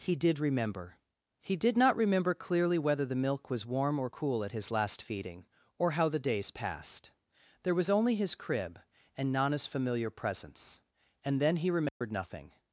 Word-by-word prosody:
He 180 - +1
did 165 -3 +2
remember. 110 - -2 0.4
He 195 - -2
did 235 +6 +2
not 255 0 +7
remember 190 -5 +3
clearly 175 0 +1
whether 145 -2 +2
the 130 0 -4
milk 135 +2 -1
was 120 -5 -3
warm 135 +4 0
or 130 -1 -2
cool 125 -3 -2
at 100 - -7
his 110 -1 -6
last 105 -3 -1
feeding 95 -5 -8 0.3
or 175 0 +2
how 160 0 +3
the 155 0 -1
days 110 -8 -1
passed - - -8 0.5
there 180 -1 +2
was 180 +1 +1
only 220 +4 +4
his 200 -5 -1
crib 85 - -4 0.4
and 135 0 -1
Nana's 140 +1 +1
familiar 120 -4 -2
presence. - - -8 0.4
And 140 0 0
then 155 +4 +4
he 180 +3 +1
remembered 140 -9 -2
nothing. 95 -3 -7
140 Hz, 180 wpm, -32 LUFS, 115-175 Hz, 0.5 s, not